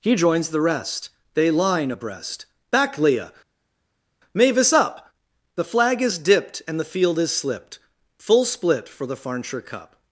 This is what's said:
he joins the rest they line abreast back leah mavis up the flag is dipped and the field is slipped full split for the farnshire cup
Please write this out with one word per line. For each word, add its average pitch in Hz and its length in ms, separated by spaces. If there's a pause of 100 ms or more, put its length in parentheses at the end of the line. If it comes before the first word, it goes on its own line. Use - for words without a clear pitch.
he 233 140
joins 165 340
the 156 120
rest - 480 (260)
they 160 160
line 165 400
abreast 104 560 (260)
back 277 260
leah 131 360 (1000)
mavis 254 400
up - 400 (440)
the 170 80
flag 240 400
is 190 160
dipped 175 480
and 160 100
the 156 120
field 175 280
is 165 160
slipped - 460 (400)
full 240 260
split 151 420
for 135 200
the 127 80
farnshire 127 460
cup 87 340 (160)